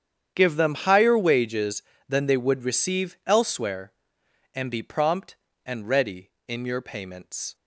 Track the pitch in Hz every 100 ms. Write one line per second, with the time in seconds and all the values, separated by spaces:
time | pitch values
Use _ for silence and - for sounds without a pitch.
0 | _ _ _ - 185 151 160 147 185 196
1 | 233 233 175 135 113 110 104 104 _ _
2 | _ 135 139 135 123 135 123 120 - 185
3 | 185 - - 214 226 - 110 95 95 _
4 | _ _ _ _ _ 135 131 117 - -
5 | 151 180 - - _ _ - 120 104 135
6 | 117 90 92 _ - 120 123 123 123 110
7 | 95 90 - - - -